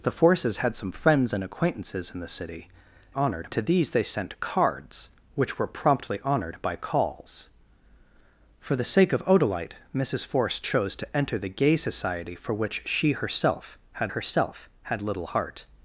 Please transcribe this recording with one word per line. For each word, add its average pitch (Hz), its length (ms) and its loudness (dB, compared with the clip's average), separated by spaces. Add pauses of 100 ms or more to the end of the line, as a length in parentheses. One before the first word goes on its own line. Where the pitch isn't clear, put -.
The 127 80 0
Forces 165 460 4
had 120 180 0
some 95 160 -6
friends 135 420 4
and 98 100 -2
acquaintances 95 680 -4
in 90 80 -8
the 85 60 -8
city, 85 420 -10 (460)
honored 127 380 -2
to 113 120 0
these 165 280 2
they 113 140 4
sent - 360 -4
cards, - 720 -2 (240)
which - 240 0
were 107 100 0
promptly - 560 2
honored 110 380 -2
by 87 140 -2
calls. - 720 -4 (1120)
For - 160 -2
the 123 80 -2
sake - 280 4
of - 140 0
Odalite, 117 480 2 (180)
Missus 131 320 -2
Force - 360 0
chose 101 360 0
to - 200 -8
enter 139 220 0
the 98 100 -4
gay 139 280 4
society 90 600 -2
for - 180 -4
which 107 320 -2
she - 260 2
herself - 680 -2 (160)
had 107 180 -4
herself - 640 -2 (160)
had 107 180 -4
little 95 260 -4
heart. - 380 -4 (200)